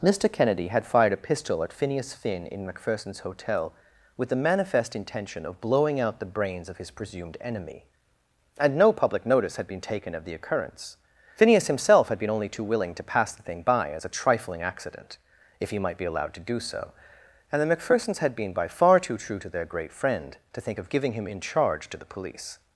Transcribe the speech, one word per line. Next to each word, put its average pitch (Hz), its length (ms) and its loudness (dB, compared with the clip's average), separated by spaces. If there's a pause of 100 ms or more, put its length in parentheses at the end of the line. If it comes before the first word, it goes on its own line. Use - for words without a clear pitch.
Mister 196 240 4
Kennedy 104 420 2
had 113 180 0
fired 110 260 6
a - 140 -6
pistol 98 360 -2
at 85 80 -4
Phineas 139 420 -4
Finn 92 340 -6
in 98 180 -8
Macpherson's 98 540 -6
Hotel 92 520 -4 (460)
with 127 120 -4
the 135 60 0
manifest 156 600 0
intention 101 500 -8
of 90 160 -10
blowing 139 380 2
out 113 200 0
the 95 140 -8
brains 95 340 -4
of 92 100 -12
his 92 120 -10
presumed 87 500 -10
enemy, 101 440 -8 (760)
and 143 180 4
no 202 160 8
public 120 360 0
notice 113 300 4
had 98 100 -4
been 95 140 -8
taken 98 340 -6
of 82 100 -8
the 87 80 -8
occurrence. - 640 -6 (400)
Phineas 220 300 8
himself 156 420 6
had 110 80 0
been 104 140 -2
only 107 180 0
too 110 160 -8
willing 101 300 0
to 90 100 -10
pass - 300 0
the - 100 -20
thing 87 180 -8
by 110 280 2
as 78 160 -8
a - 100 -8
trifling 101 460 0
accident, - 560 -8 (420)
if 101 100 -2
he 104 80 -4
might 92 200 -2
be 92 80 -6
allowed 78 280 -4
to 87 160 -12
do 117 120 -4
so, - 300 -8 (600)
and 147 100 2
the 151 40 2
Macphersons 190 540 2
had 135 140 0
been 98 200 -6
by 85 160 -2
far 180 320 6
too 117 160 -4
true 101 220 -8
to 92 100 -10
their 85 160 -4
great 82 260 -6
friend 87 460 -2 (160)
to 117 80 -8
think 104 180 -6
of 95 140 -10
giving 135 220 0
him 107 140 -6
in 95 140 -8
charge 95 480 0
to 92 80 -10
the - 160 -18
police. - 460 -12 (180)